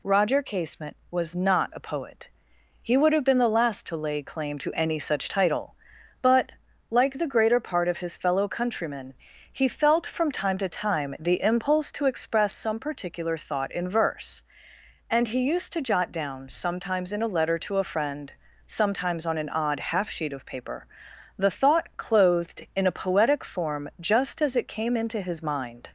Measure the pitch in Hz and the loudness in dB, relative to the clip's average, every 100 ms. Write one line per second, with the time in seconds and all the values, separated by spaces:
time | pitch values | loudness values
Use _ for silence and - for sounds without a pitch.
0 | 196 196 214 277 277 185 160 - - - | 4 4 4 2 0 -2 -2 -4 -8 -12
1 | - 175 165 175 190 180 - - - 147 | -6 -2 0 0 2 2 0 -6 -6 -6
2 | 104 - - _ _ _ _ _ - 254 | -6 -14 -20 _ _ _ _ _ 0 4
3 | 311 302 269 254 240 220 233 208 - 160 | 6 4 4 4 4 4 2 0 -4 -4
4 | 151 147 139 - 147 147 - - 160 156 | -2 -4 -6 -6 -4 -4 -6 -2 -2 0
5 | - 147 - 196 180 135 - _ - - | 0 0 0 2 2 2 -4 _ -20 -20
6 | - _ 254 262 254 - _ _ _ 226 | -20 _ 4 4 2 -12 _ _ _ 2
7 | 269 269 311 247 220 247 - 175 175 170 | 2 0 0 2 4 2 2 0 0 -2
8 | 175 - 180 180 202 - 240 - 160 143 | -4 0 0 2 0 -2 -4 -2 -6 -8
9 | 131 - - - - - 262 - 302 320 | -12 -16 -20 -20 -20 -2 -2 2 4 4
10 | - - 320 - 196 190 190 - 214 165 | 0 -2 -2 0 -2 0 -4 -2 0 0
11 | 143 - 160 180 202 233 - 302 294 - | -2 -2 0 2 2 2 4 2 2 0
12 | 277 254 - 220 208 - 220 220 294 294 | 0 0 0 2 4 2 0 -2 -6 -6
13 | 180 - 165 160 - 143 135 175 180 208 | -8 -4 -4 -4 -4 -4 -4 -4 0 2
14 | 180 - - - _ - - - - _ | 2 0 -4 -4 _ -20 -20 -20 -20 _
15 | _ 233 226 247 254 349 - 339 262 190 | _ 0 0 0 0 0 0 -2 0 0
16 | 180 165 143 131 135 - 175 180 190 185 | 0 -4 -6 -8 -4 -2 0 -2 -4 -4
17 | 180 208 220 175 160 165 - 196 185 160 | -2 -2 -2 0 2 0 0 -2 -2 -2
18 | 147 143 143 - - - - - 202 196 | -2 -4 -10 -16 -20 -20 -6 0 0 0
19 | 180 170 165 160 151 160 151 147 - 175 | -2 -2 -2 -2 -2 -2 -2 -2 -2 -2
20 | 208 - 156 135 - 131 120 120 - - | -2 -6 -6 -6 -10 -10 -8 -10 -12 -20
21 | - - - - 190 - 269 320 - - | -20 -20 -20 0 0 4 4 4 0 -14
22 | - 220 185 175 170 - - - 185 - | 2 6 6 4 -2 -12 -6 0 0 -2
23 | 185 185 233 285 - - 160 147 143 - | 0 2 4 2 -2 -4 -4 -4 -6 -8
24 | 165 220 262 - 294 254 - - 233 240 | 0 2 2 0 0 0 -2 -4 -2 0
25 | 226 220 180 160 156 143 123 120 - | -2 -4 -4 -4 -2 -4 -4 -10 -16